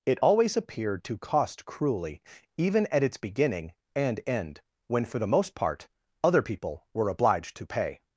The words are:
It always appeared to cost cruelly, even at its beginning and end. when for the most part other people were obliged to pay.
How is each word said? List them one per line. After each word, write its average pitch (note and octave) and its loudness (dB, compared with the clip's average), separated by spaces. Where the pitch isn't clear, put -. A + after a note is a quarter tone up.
It C3 2
always G#3+ 4
appeared A2 -4
to A2 -6
cost - -2
cruelly, F#2 -4
even G3 2
at C#3+ 2
its C3+ -2
beginning G2+ -2
and C3+ -2
end. F#2 -4
when A#2+ 0
for B2 -6
the G#2 -2
most E3+ 2
part - -4
other E3+ 4
people F#2 -6
were G#2+ 0
obliged F#2 0
to F#2+ -10
pay. E2 -4